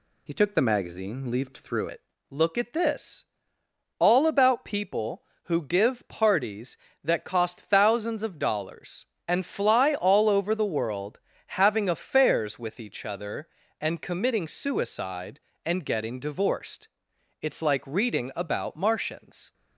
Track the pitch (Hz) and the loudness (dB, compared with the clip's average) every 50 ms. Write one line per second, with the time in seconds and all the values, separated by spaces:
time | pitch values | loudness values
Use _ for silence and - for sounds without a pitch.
0 | _ _ _ _ _ - 147 - 208 202 - 165 135 117 107 101 90 87 85 90 | _ _ _ _ _ -12 0 0 0 2 4 2 4 4 2 2 0 -4 -8 -8
1 | 95 95 113 135 135 123 120 127 139 - - - - - 120 113 98 85 - - | -6 -6 -6 -6 -4 -2 -2 -2 -2 -4 -8 -20 -10 -4 -4 -4 -2 -4 -8 -12
2 | _ _ _ _ _ _ 135 143 160 165 - 247 240 _ - 320 359 - - - | _ _ _ _ _ _ 0 0 0 0 2 -4 -6 _ -2 0 0 0 0 -2
3 | - - - - - _ _ _ _ _ _ _ _ _ _ _ _ _ _ _ | -8 -10 -10 -10 -14 _ _ _ _ _ _ _ _ _ _ _ _ _ _ _
4 | 165 196 233 262 311 320 247 277 254 262 254 240 _ - - 202 208 - - 120 | 4 6 6 6 4 4 4 4 4 4 4 0 _ -6 -4 -4 -4 -4 -4 -4
5 | 107 113 165 - _ _ _ _ _ - 170 170 151 123 170 180 214 247 254 233 | -4 -4 -6 -8 _ _ _ _ _ -2 -2 -2 0 0 2 2 2 2 0 -2
6 | - _ - - 220 214 196 151 131 110 101 101 120 - - _ _ _ _ _ | -16 _ -2 2 4 4 4 2 0 -4 -8 -8 -8 -10 -10 _ _ _ _ _
7 | - 143 170 165 _ - 185 180 180 170 - - - - 202 196 202 220 226 240 | -2 -2 -2 -2 _ -2 0 0 2 0 -2 -8 -2 2 4 6 6 6 4 2
8 | 208 226 226 208 208 214 175 143 143 120 107 104 98 95 65 - - - - - | 0 -4 -4 -4 -6 -6 -4 -2 -2 0 0 -2 -4 -8 -12 -16 -14 -12 -12 -12
9 | - _ _ _ _ - 175 185 180 - - - 202 208 220 240 269 302 302 - | -14 _ _ _ _ -2 -2 -2 -2 -6 -4 0 4 4 4 6 4 2 0 0
10 | - 185 196 208 220 214 202 196 190 196 220 202 214 202 165 139 123 113 104 98 | 2 4 4 6 4 4 2 2 2 0 -2 -2 -2 -2 0 0 0 0 -2 -4
11 | 98 104 - _ _ _ _ _ _ _ - - 190 208 196 220 208 185 170 - | -6 -8 -10 _ _ _ _ _ _ _ 0 4 4 4 4 2 0 0 -2 -2
12 | - - - 269 269 226 151 120 110 107 - - 117 110 - - 110 104 - - | -6 2 4 4 6 6 4 2 0 -4 -6 -6 -8 -8 -8 -8 -12 -10 -10 -10
13 | - 113 101 95 104 104 107 131 165 _ _ _ _ _ _ _ - 156 170 165 | -8 -8 -8 -6 -6 -8 -8 -8 -10 _ _ _ _ _ _ _ -4 -4 -4 -4
14 | - - 175 175 214 262 233 208 165 151 - - - 277 277 185 123 - - - | -4 -6 -4 -2 0 0 0 -2 -2 -4 -4 -4 -2 -2 0 0 -2 -2 -4 -6
15 | 98 92 92 90 90 98 127 _ _ _ _ _ _ 165 175 185 143 131 120 110 | -4 -6 -6 -8 -8 -10 -12 _ _ _ _ _ _ -4 -4 -2 -2 -2 -2 -2
16 | 110 113 123 127 123 151 143 151 202 185 120 - - - - - - _ _ _ | -2 -4 -8 -6 -8 -8 -4 0 0 0 0 -2 -4 -8 -10 -10 -12 _ _ _
17 | _ _ _ _ _ _ _ _ - 151 - - 160 151 143 135 - 139 139 180 | _ _ _ _ _ _ _ _ -6 -4 -4 0 2 2 0 0 -2 -4 -2 -2
18 | 240 247 175 139 120 131 - 160 175 151 123 98 95 110 - 147 180 214 233 208 | 0 0 0 -2 -2 -4 -6 -6 -4 -2 -2 -2 -2 -4 -4 0 0 0 0 0
19 | - - - - - - - - - - _ _ _ _ _ | -4 -8 -8 -12 -16 -10 -10 -10 -10 -10 _ _ _ _ _